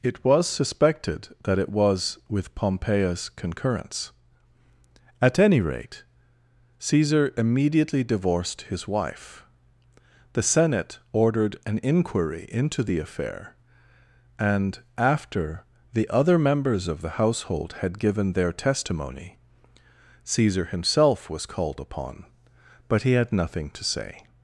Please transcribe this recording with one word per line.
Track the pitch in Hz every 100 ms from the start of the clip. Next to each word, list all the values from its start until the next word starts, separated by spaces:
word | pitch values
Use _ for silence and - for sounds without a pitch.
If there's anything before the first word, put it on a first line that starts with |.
It | 123 -
was | 131 147 175
suspected | - 139 - 151 156 - 78 - -
that | - 95
it | -
was | 101 104 95 - - _
with | 104 -
Pompeia's | - 101 95 - 101 95 87 -
concurrence. | - 87 - 135 110 - - - _ _ _ _ _ _ _ _ _ _ _
At | 127 -
any | 208 151
rate, | 82 62 - - _ _ _ _ _ _ _ _
Caesar | - 147 147 151 143 -
immediately | 113 127 147 156 151 139
divorced | 123 107 92 87 87 -
his | - 92 -
wife. | 104 78 - - - _ _ _ _ _ _ _ _ _
The | -
Senate | 107 160 165 113 - - _
ordered | 110 113 110 107 - -
an | 107
inquiry | 131 170 170 101 80 82 92
into | 113 147 -
the | 110 85
affair, | 76 - 67 50 98 _ _ _ _ _ _ _ _ -
and, | 104 101 98 - _ -
after | 123 147 - 104 78 82 _ _ _
the | 113 -
other | 120 156 175
members | 143 143 139 104 92
of | 80
the | 85 -
household | 113 117 - 85 - -
had | 95 95
given | 107 104 98
their | 92 87
testimony, | 82 135 135 - 82 69 65 87 _ _ _ _ _ _ _ - -
Caesar | - - 110 95 85
himself | 90 87 - 151 120 -
was | 80 -
called | - 80 69
upon, | 67 - 65 - - _ _ _ - - _
but | 107
he | 131
had | 123 117
nothing | 101 82 87 73
to | -
say. | - - 50 - - _